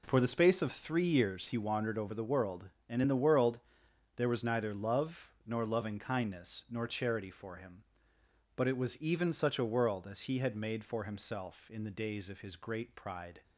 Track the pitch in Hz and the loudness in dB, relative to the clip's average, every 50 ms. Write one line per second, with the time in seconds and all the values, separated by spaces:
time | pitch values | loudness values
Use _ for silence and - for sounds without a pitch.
0 | - - - 131 123 123 - - 170 180 185 - 165 127 - - - - 156 170 | 0 4 4 4 4 4 4 6 6 6 8 6 0 -2 -2 -8 -8 -2 0 2
1 | 180 175 160 135 113 98 95 90 - - - 117 104 107 107 107 107 110 107 110 | 4 6 6 6 6 4 2 -4 -6 -2 -2 -2 0 0 0 0 0 0 -2 -2
2 | 107 98 110 107 113 110 143 139 113 98 90 90 92 98 _ _ _ - 120 120 | -4 -4 -4 -6 -2 0 2 2 2 0 -2 -8 -12 -18 _ _ _ -4 0 0
3 | 131 139 135 127 131 156 156 139 120 120 117 - _ _ _ _ _ _ _ _ | 2 2 2 4 6 6 6 8 6 4 2 -2 _ _ _ _ _ _ _ _
4 | _ _ _ - 123 120 120 113 120 117 117 113 107 107 101 101 104 110 120 135 | _ _ _ -2 0 0 0 0 0 0 0 0 -2 -2 -4 -4 0 2 2 2
5 | 156 160 170 - - - _ _ _ 113 120 117 117 107 113 117 104 110 104 101 | 0 -2 -6 -16 -20 -20 _ _ _ -4 -2 -2 0 2 0 0 0 -2 -6 -6
6 | - - 131 127 120 104 95 87 85 - - - - _ 117 117 117 117 - - | -4 -2 0 0 0 -2 -4 -8 -12 -12 -12 -14 -12 _ -6 -4 -4 -4 -4 -2
7 | 131 120 117 110 98 95 - - - 95 90 90 90 90 90 98 - _ _ _ | 0 0 0 0 -4 -8 -12 -14 -14 -12 -12 -12 -16 -18 -18 -20 -20 _ _ _
8 | _ _ _ _ _ _ _ _ _ _ _ - 127 131 135 123 127 117 - - | _ _ _ _ _ _ _ _ _ _ _ 0 0 0 2 0 -2 -2 -2 -4
9 | 151 156 170 160 175 175 160 - - 143 - - 123 110 110 123 120 113 101 92 | -2 -2 0 2 0 0 0 2 0 0 2 0 0 2 4 4 4 4 2 -2
10 | 90 101 101 - - - 131 127 131 127 110 107 107 110 110 113 107 - - 113 | -6 -10 -12 -10 -4 -4 -2 0 0 -2 -2 -2 -4 -4 -4 -6 -6 -6 -6 -4
11 | 104 104 104 101 - - 113 101 92 87 - - - - - 110 107 107 92 113 | -4 -6 -8 -8 -8 -8 -6 -6 -8 -10 -14 -16 -20 -12 -8 -8 -6 -6 -4 -4
12 | 110 110 104 104 92 95 98 - - 101 87 - - 117 113 110 120 - _ - | -4 -2 -2 -4 -6 -8 -12 -12 -10 -12 -12 -10 -8 -6 -6 -6 -6 -8 _ -12
13 | - 101 92 90 87 87 85 - _ _ _ | -10 -8 -8 -8 -10 -12 -14 -18 _ _ _